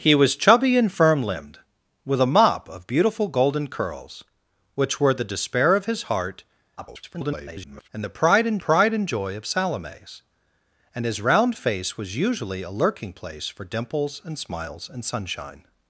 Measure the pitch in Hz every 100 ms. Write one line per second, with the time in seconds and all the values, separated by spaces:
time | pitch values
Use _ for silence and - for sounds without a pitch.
0 | 156 147 139 - - 233 262 247 220 -
1 | 160 151 107 82 73 - _ _ _ _
2 | 135 131 127 170 214 95 - 82 - 127
3 | 214 - 202 127 135 147 143 - 95 69
4 | 65 - - _ _ _ _ - 135 -
5 | 143 123 104 98 - 123 147 196 190 226
6 | - 104 90 - _ _ _ - - -
7 | - 170 143 101 - 98 76 69 _ 110
8 | 104 - 160 202 226 214 - 165 214 214
9 | 196 110 98 101 - 185 185 120 80 82
10 | - - _ _ _ _ _ _ _ 120
11 | 117 107 110 165 247 220 123 98 90 -
12 | 98 104 214 240 101 92 90 98 180 -
13 | 104 - 87 78 - - 92 113 120 151
14 | 147 - 170 156 - 82 80 82 - 120
15 | - 117 92 - 71 71 _ _